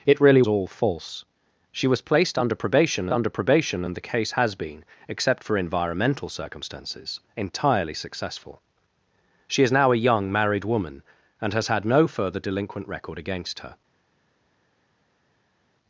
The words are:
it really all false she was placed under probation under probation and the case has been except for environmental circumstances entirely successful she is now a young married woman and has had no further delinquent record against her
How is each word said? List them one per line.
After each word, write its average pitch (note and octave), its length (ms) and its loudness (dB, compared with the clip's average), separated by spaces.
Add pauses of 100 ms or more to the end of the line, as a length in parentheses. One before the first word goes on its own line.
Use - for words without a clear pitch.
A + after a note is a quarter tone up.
it C#3+ 160 6
really C#3 240 10
all G#2 200 0
false - 580 -4 (480)
she - 160 -2
was B2+ 140 2
placed D#3 360 2
under A#2+ 160 0
probation A2 580 2
under A#2 160 0
probation A2 560 0
and F2+ 120 -6
the - 140 -12
case A2+ 220 -2
has A#2 240 0
been D#2 300 -10 (220)
except - 360 -2
for G#2+ 140 0
environmental F2 720 -2
circumstances C#2+ 920 -14 (160)
entirely G2 580 0
successful - 680 -12 (840)
she - 160 2
is A#2+ 80 4
now C3+ 200 4
a A#2 120 2
young G#2 280 2
married G#2 340 0
woman F2+ 380 -4 (380)
and G#2+ 120 -2
has A2 140 -2
had G#2+ 180 -2
no C#3 220 4
further G2 320 -4
delinquent G2+ 480 -6
record E2 320 -10
against F2 400 -8
her - 180 -16 (2250)